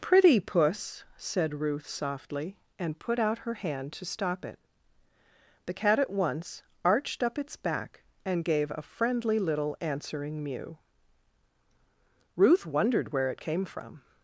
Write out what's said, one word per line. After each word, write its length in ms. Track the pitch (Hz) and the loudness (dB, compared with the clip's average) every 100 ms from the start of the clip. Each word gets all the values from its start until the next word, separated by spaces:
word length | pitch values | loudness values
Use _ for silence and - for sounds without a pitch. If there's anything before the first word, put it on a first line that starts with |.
"Pretty 380 | - 381 370 233 | 6 8 8 6
puss!" 640 | - 175 156 208 - - - | 4 4 4 2 -10 -14 -20
said 460 | - - 190 160 147 | -14 -4 -2 -2 -2
Ruth 260 | 151 147 - | -2 -4 -6
softly, 680 | - 143 139 - 143 160 202 _ - | -6 -6 -6 -8 -6 -6 -10 _ -6
and 220 | 170 156 | -6 -6
put 200 | - 240 | -4 0
out 200 | 214 226 | 0 -2
her 140 | 233 | -6
hand 400 | 233 175 139 139 | -6 -4 -4 -6
to 120 | - | -10
stop 380 | - - 185 180 | -10 -4 -4 -4
it. 160 | 120 - _ _ _ _ _ _ _ _ _ _ - | -8 -12 _ _ _ _ _ _ _ _ _ _ -10
The 60 | |
cat 260 | 180 214 220 | 0 2 2
at 100 | 277 | 2
once 540 | 196 160 135 - - _ _ | 0 0 -2 -8 -16 _ _
arched 400 | 175 233 - - | 2 2 0 -2
up 140 | 240 233 | -2 -2
its 180 | 285 | -8
back 480 | - 175 147 107 - _ _ | -6 -4 -4 -6 -16 _ _
and 180 | 190 175 | -4 -2
gave 280 | 165 151 147 | 0 0 0
a 100 | - | -4
friendly 580 | - - 233 240 220 220 | -10 -4 -2 0 0 0
little 380 | 175 151 147 - | 2 0 -2 -4
answering 640 | 165 143 - 147 147 151 | -4 -4 -4 -6 -6 -6
mew. 340 | 147 127 - 160 _ _ _ _ _ _ _ _ _ _ _ _ _ _ _ | -6 -6 -8 -14 _ _ _ _ _ _ _ _ _ _ _ _ _ _ _
Ruth 300 | - 208 349 | 4 6 6
wondered 480 | 165 143 214 233 117 | 4 0 2 2 0
where 160 | 135 131 | -2 -2
it 120 | 123 | -4
came 260 | - 165 190 | -4 -2 -4
from. 360 | - 120 143 _ _ | -8 -12 -16 _ _